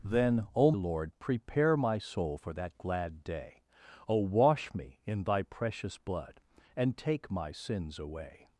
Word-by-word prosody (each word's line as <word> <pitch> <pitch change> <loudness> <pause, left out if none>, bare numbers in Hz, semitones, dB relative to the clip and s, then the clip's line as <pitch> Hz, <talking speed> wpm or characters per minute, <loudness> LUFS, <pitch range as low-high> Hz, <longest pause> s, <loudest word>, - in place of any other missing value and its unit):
Then, 120 +1 +3
O 145 +5 +8
Lord, 85 - -1
prepare 145 +5 +3
My 115 -6 +2
soul 85 -6 -3
for 85 +1 -9
that 90 +1 -7
glad 85 -4 -4
day; - - -9 0.4
O 110 - +3
wash 115 +9 +5
me 65 +1 -9
in 105 -2 -3
Thy 100 +1 +2
precious 115 0 -5
blood, - - -7 0.4
And 125 0 +2
take 155 -6 -2
my 85 -6 -3
sins 85 - -6
away. 75 -1 -11
100 Hz, 155 wpm, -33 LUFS, 85-120 Hz, 0.4 s, O